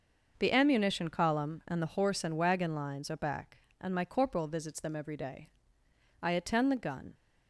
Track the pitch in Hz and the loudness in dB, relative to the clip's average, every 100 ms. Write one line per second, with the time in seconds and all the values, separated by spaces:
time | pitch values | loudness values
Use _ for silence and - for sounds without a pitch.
0 | _ _ _ _ 196 247 294 240 196 - | _ _ _ _ 2 6 6 6 4 0
1 | 165 - 165 151 147 160 - 170 165 - | -4 2 2 2 -2 -6 -4 -2 -2 2
2 | 196 190 165 160 170 185 170 151 143 139 | 0 0 -4 0 2 2 0 -2 -4 -6
3 | 143 160 151 135 - - _ _ 185 180 | -6 -4 -2 -4 -8 -20 _ _ -4 -4
4 | 180 - 269 180 156 160 156 - 160 156 | -2 0 0 0 -4 -6 -6 -8 -6 -6
5 | 151 147 139 - 151 _ _ _ _ _ | -6 -8 -8 -10 -18 _ _ _ _ _
6 | _ _ 170 175 - 226 269 262 156 131 | _ _ 0 0 2 2 4 2 -2 -8
7 | - - _ _ | -12 -20 _ _